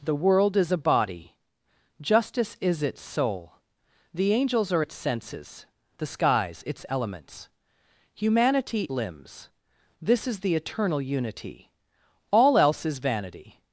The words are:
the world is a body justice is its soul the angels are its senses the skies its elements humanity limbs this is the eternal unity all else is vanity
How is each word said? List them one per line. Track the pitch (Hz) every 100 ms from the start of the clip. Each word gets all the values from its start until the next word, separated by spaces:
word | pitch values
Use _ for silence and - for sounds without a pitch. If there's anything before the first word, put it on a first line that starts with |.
the | 147
world | 147 180 190 202 196
is | 165
a | 175
body | 151 127 101 87 80 _ _ _ _ _ _ _
justice | 147 220 226 - 220 -
is | 185 160
its | 143 -
soul | - - 123 95 85 _ _ _ _ _ _
the | 160 196
angels | 220 269 233 196
are | 175
its | 151
senses | - 143 117 - 78 73 - - _ _ _
the | 151
skies | - 156 120 92 82
its | - - -
elements | 135 113 87 - - - _ _ _ _ _ _
humanity | - 220 226 247 277 - 220 202
limbs | 131 104 76 - - - _ _ _ _ _
this | 165 233 262
is | 208
the | 196
eternal | 160 - - 202 147
unity | 135 139 120 - 95 60 _ _ _ _ _ _ _
all | 214 269 247
else | 147 151 160
is | 135
vanity | 135 110 95 87 101 _ _